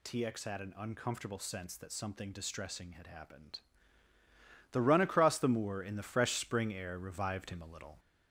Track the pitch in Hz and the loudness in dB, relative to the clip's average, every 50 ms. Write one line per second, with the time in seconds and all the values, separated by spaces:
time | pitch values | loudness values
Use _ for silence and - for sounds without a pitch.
0 | _ - - 120 117 113 110 - - 110 101 98 98 95 87 95 107 113 107 - | _ -4 -2 0 -2 -2 -2 -6 -6 -6 -6 -4 -6 -8 -8 -8 -6 -6 -6 -4
1 | - 123 117 - - 104 101 92 - - - 98 87 90 - - - - - - | -2 -4 -2 -2 -6 -8 -6 -6 -6 -6 -6 -6 -8 -8 -12 -12 -12 -10 -8 -6
2 | 113 104 98 - 107 98 92 101 92 - - - 98 92 - - 92 87 87 76 | -6 -6 -6 -6 -8 -8 -6 -6 -6 -6 -4 -6 -6 -6 -6 -10 -10 -12 -12 -14
3 | 82 82 85 80 78 _ 71 69 76 73 - - _ _ _ _ _ _ _ _ | -16 -14 -14 -14 -14 _ -16 -20 -16 -14 -14 -16 _ _ _ _ _ _ _ _
4 | _ _ _ _ _ _ _ - - - - - - _ - 127 120 127 151 175 | _ _ _ _ _ _ _ -20 -20 -20 -20 -20 -20 _ 0 4 8 8 8 8
5 | 190 185 - 170 160 156 - - - 135 120 113 107 101 98 98 90 98 107 104 | 8 6 6 8 8 8 6 6 4 4 4 4 2 0 -4 -4 -6 -6 -6 -6
6 | 98 - - 127 123 - - - - - - 117 113 110 101 95 92 90 90 90 | -8 0 4 4 4 4 2 -2 -2 0 0 2 2 0 -2 -4 -4 -4 -6 -6
7 | 90 95 90 98 98 95 95 95 - - 92 85 82 80 85 80 - 73 78 - | -6 -8 -4 -2 -2 0 -2 -2 -4 -8 -10 -10 -10 -12 -12 -14 -14 -14 -16 -18
8 | _ _ _ _ _ _ | _ _ _ _ _ _